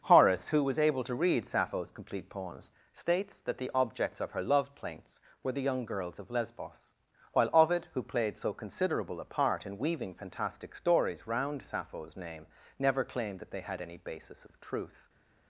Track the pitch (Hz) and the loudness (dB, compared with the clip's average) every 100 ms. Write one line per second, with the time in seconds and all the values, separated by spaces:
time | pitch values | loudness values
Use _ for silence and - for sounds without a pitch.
0 | - 170 104 92 - 151 139 135 151 131 | 10 10 10 6 2 2 2 2 2 2
1 | 120 123 180 139 - 110 92 95 85 - | -2 0 2 2 2 0 0 -2 -4 -10
2 | 98 98 - 101 92 69 - _ _ - | -6 -8 -6 -8 -8 -10 -16 _ _ -8
3 | - 180 202 - - - 127 131 127 - | 0 0 -2 -8 -6 -4 -2 2 0 0
4 | 101 - 95 101 95 143 135 - 92 80 | -2 -2 -4 -2 2 0 0 -8 -10 -8
5 | - - _ _ 135 127 135 131 117 101 | -14 -20 _ _ -4 -2 -2 -2 -2 -4
6 | 90 87 95 120 113 - 85 - - _ | -4 -8 -4 -4 -4 -8 -12 -12 -20 _
7 | _ _ _ 139 117 165 160 175 - 135 | _ _ _ 2 6 6 6 4 -2 -6
8 | 110 120 110 - 110 101 104 - 180 143 | -2 0 0 -2 -4 -4 -8 -2 0 0
9 | 90 87 78 - 135 87 101 98 143 160 | -2 -6 -6 0 2 0 -4 -4 -4 -2
10 | 101 90 95 - 104 - 98 - 175 170 | -6 -8 -10 -4 -4 -4 -14 -4 2 2
11 | 104 85 - 117 143 143 - 98 85 85 | 2 -4 -6 -4 -4 -6 -6 -6 -6 -10
12 | 80 92 85 80 78 - - _ 135 131 | -10 -10 -10 -10 -14 -20 -20 _ 0 2
13 | 123 127 107 95 - 98 92 92 85 87 | -2 -4 -4 -6 -8 -10 -8 -8 -8 -10
14 | - 80 - - - _ - 123 90 - | -10 -12 -12 -18 -20 _ -8 -6 -6 -14
15 | - _ _ _ | -20 _ _ _